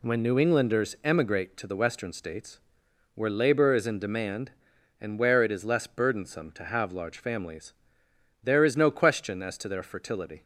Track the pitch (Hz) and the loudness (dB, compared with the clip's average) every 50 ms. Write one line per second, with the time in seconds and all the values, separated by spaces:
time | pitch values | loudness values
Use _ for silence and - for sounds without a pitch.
0 | - 117 117 117 113 120 123 131 151 170 170 143 127 113 110 110 104 - - _ | -2 -2 -2 0 0 2 2 4 4 4 4 4 4 2 2 0 0 -2 -6 _
1 | - 151 160 175 135 104 104 95 92 92 _ - - 95 98 95 113 117 - - | -2 0 2 2 2 2 0 -2 -2 -4 _ -16 -10 -8 -2 0 0 0 0 -4
2 | - 90 82 - - 85 80 107 - - - _ _ _ _ _ _ _ _ _ | -10 -10 -12 -10 -10 -10 -10 -10 -12 -14 -20 _ _ _ _ _ _ _ _ _
3 | _ _ _ - 110 107 101 104 123 139 147 135 143 139 131 117 101 117 107 95 | _ _ _ -4 -2 -2 0 2 4 4 4 4 4 4 4 2 0 -2 -4 -4
4 | 101 101 107 113 110 101 98 110 131 131 _ _ _ _ _ _ _ _ _ _ | -4 -4 -4 -4 -4 -4 -6 -8 -10 -10 _ _ _ _ _ _ _ _ _ _
5 | - 107 107 107 120 123 127 123 117 107 104 92 95 110 120 117 - - _ - | -10 -10 -4 0 2 4 4 4 4 2 0 -4 -2 -2 -2 -2 -2 -8 _ -2
6 | 120 131 123 104 90 - - - 78 80 - - 90 85 113 117 107 90 90 90 | 0 0 0 -2 -8 -10 -12 -14 -14 -14 -14 -14 -10 -6 -4 -4 -4 -4 -4 -8
7 | 85 82 - - - 123 117 107 90 85 80 80 - - _ _ _ _ _ _ | -8 -8 -12 -8 -8 -6 -6 -6 -6 -8 -12 -14 -18 -20 _ _ _ _ _ _
8 | _ _ _ _ _ _ _ _ - 127 135 147 156 151 117 147 156 147 147 - | _ _ _ _ _ _ _ _ 0 2 6 6 6 6 6 4 4 4 4 6
9 | 175 160 - - - - 98 92 95 92 - - - 101 98 92 90 - - 92 | 4 4 4 2 -8 -8 -8 -8 -8 -10 -10 -10 -8 -6 -6 -6 -8 -10 -14 -14
10 | - - 117 95 87 80 78 - _ | -8 -8 -6 -6 -6 -10 -12 -18 _